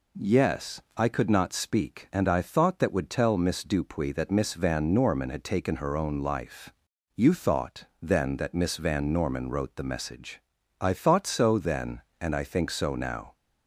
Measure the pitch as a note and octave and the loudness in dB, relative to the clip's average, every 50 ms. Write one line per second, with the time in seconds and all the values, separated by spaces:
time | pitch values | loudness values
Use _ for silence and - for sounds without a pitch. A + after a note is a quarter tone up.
0 | _ _ _ G3 A2+ G2 A2+ C3 C#3 F#2+ C#2+ - - - - - _ _ _ - | _ _ _ -6 0 4 4 4 4 4 0 -4 -8 -12 -14 -14 _ _ _ 0
1 | A2+ A#2 - - A#2 G#2 G#2+ F#2+ F2+ - - - - - - A2 D#2 - _ - | 0 0 2 0 2 4 4 4 4 0 -4 -6 -4 0 0 0 0 -2 _ -20
2 | - _ - G2 F#2+ F#2 F2 F2+ F2+ - - D#3+ D#3+ F#3 F3+ _ - G#2 F#2+ F#2+ | -18 _ 0 2 2 4 4 2 0 0 2 2 2 2 2 _ 0 0 2 -2
3 | D#2 - - - A#2+ A2+ G#2+ F2+ F2 F#2 F2 - - - G#2 F2+ D2+ _ - - | -4 -2 0 2 2 2 4 2 2 0 0 -2 -2 0 0 0 0 _ -6 -6
4 | D2 C#2 C#2 D#2+ D#2 - G2 G#2 G#2+ - - E2+ F2+ F2 D#2+ D#2 D2+ D#2 F2+ A#2+ | -4 -4 -2 -4 -2 2 2 2 2 0 -2 0 0 2 2 2 2 2 2 2
5 | C3+ A2+ D2+ C2+ C2 B1+ C#2+ D2 _ - G2+ F2+ - - D#2+ - C#2+ C#2+ C#2+ D#2 | 2 2 0 0 -4 -6 -8 -8 _ -4 -4 -2 -2 -2 -4 -4 -4 -4 -2 -2
6 | D#2 D2+ D2 C#2+ C#2 C#2+ C#2+ C2 A#1+ - - - - - _ _ _ _ _ _ | -2 -2 -2 -2 -2 -2 -4 -4 -8 -12 -18 -20 -20 -20 _ _ _ _ _ _
7 | _ _ _ - A2 D#3 F#3 - - - D#2+ C2+ B1 - _ - - _ _ _ | _ _ _ 4 4 4 4 4 0 0 0 0 -2 -6 _ -20 -20 _ _ _
8 | - D#2+ F#2+ E2 C#2 C2+ C#2 C2 D2+ - - E2+ F2 E2 - - D#2 E2+ D2+ D2 | 0 2 2 2 2 0 -2 -4 -4 -4 0 -2 0 0 -2 -2 -2 -2 0 0
9 | C#2+ D2 D#2+ E2+ E2 C#2 C2 B1+ B1+ B1+ B1+ C#2+ C#2 - _ - C#2 C2 B1+ B1+ | 0 0 0 0 0 0 -2 -4 -4 -4 -4 -4 -4 -6 _ -8 -6 -6 -6 -6
10 | - - B1 B1 - - - - _ _ _ _ _ _ _ _ G2+ F#2+ F#2+ - | -8 -12 -12 -14 -16 -18 -18 -18 _ _ _ _ _ _ _ _ -2 -2 -2 2
11 | - E3 E3 G3 - - - - B2 A2+ A2 G#2+ D#2+ E2 D2 C2 B1 A#1+ A#1+ A#1+ | 4 4 4 4 2 -4 0 2 2 4 4 2 0 0 -2 -2 -4 -6 -8 -10
12 | _ _ _ _ F2 E2 D2 D2 D2 - - F#2 E2 - - - F2 D2 C#2 B1 | _ _ _ _ -4 -2 -2 -2 -4 -2 -2 -2 -2 -2 -2 -2 -2 -2 -2 -4
13 | C2 B1 A#1+ A1 G#1 - _ _ _ _ _ _ _ | -4 -6 -6 -8 -10 -14 _ _ _ _ _ _ _